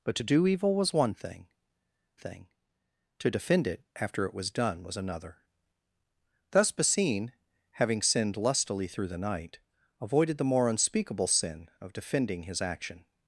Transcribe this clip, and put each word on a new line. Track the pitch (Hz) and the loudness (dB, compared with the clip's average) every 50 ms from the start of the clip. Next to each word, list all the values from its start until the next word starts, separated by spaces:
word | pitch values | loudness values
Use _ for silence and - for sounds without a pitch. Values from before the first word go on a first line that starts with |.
| _ | _
But | - 101 | -4 -4
to | - 120 | -4 0
do | 107 139 156 180 | 2 4 4 4
evil | 190 190 180 202 202 196 | 4 2 2 2 0 2
was | 202 190 175 - | 2 0 0 2
one | 156 131 110 95 | 2 2 2 0
thing | - - 92 90 90 90 _ _ _ _ _ _ _ _ _ _ _ _ _ _ | -4 -10 -12 -12 -12 -18 _ _ _ _ _ _ _ _ _ _ _ _ _ _
thing. | _ - 90 92 92 92 _ _ _ _ _ _ _ _ _ _ _ _ _ _ _ | _ -12 -12 -10 -10 -16 _ _ _ _ _ _ _ _ _ _ _ _ _ _ _
To | - - | -2 0
defend | 104 104 - - 170 185 139 | 0 0 2 4 4 4 4
it | 98 82 - _ _ _ | 0 -4 -6 _ _ _
after | - 113 101 - - 98 | -6 -6 -4 -2 -2 -2
it | 90 - | -2 -2
was | 98 92 92 | -6 -8 -4
done | _ - 120 110 85 87 | _ 0 -2 -2 -2 -4
was | 90 87 - | -10 -10 -8
another. | 104 95 95 87 82 87 85 - _ _ _ _ _ _ _ _ _ _ _ _ _ _ _ _ _ _ _ _ _ _ _ | -6 -6 -6 -6 -8 -10 -12 -16 _ _ _ _ _ _ _ _ _ _ _ _ _ _ _ _ _ _ _ _ _ _ _
Thus | - 190 214 - | 4 4 4 6
Basine, | - - - - - - 202 147 107 98 107 123 - _ _ _ _ _ _ _ | 2 0 2 2 4 2 2 2 2 0 -2 -6 -10 _ _ _ _ _ _ _
having | _ - 127 110 113 107 | _ 0 2 2 2 2
sinned | - - - 123 110 104 95 | 2 2 2 2 2 0 -2
lustily | 107 104 123 139 - - - 104 98 95 | 0 0 0 0 0 -2 -2 -2 -4 -4
through | 87 - - 101 87 | -4 -4 -6 -6 -4
the | 90 85 | -4 -4
night, | 95 104 101 82 80 82 - - _ _ _ _ _ _ _ _ | -4 -4 -4 -4 -6 -10 -16 -20 _ _ _ _ _ _ _ _
avoided | 120 104 135 147 165 160 156 143 | -6 0 2 2 2 2 0 0
the | 143 | 0
more | 131 131 127 123 120 | 2 4 4 4 2
unspeakable | 113 110 - - - 220 208 - 107 95 92 | 2 2 0 2 0 -2 -2 -2 -2 -2 0
sin | - - - - 85 80 80 85 - _ _ | 2 2 0 0 -2 -8 -10 -16 -20 _ _
of | 92 92 | -16 -12
defending | - 110 - - - 143 127 104 95 87 85 | -12 -12 -6 -2 0 0 0 0 -2 -6 -6
his | 98 90 - | -8 -4 -4
action. | 101 90 85 - - - 85 85 87 _ _ _ _ | -4 -4 -4 -6 -8 -12 -12 -14 -18 _ _ _ _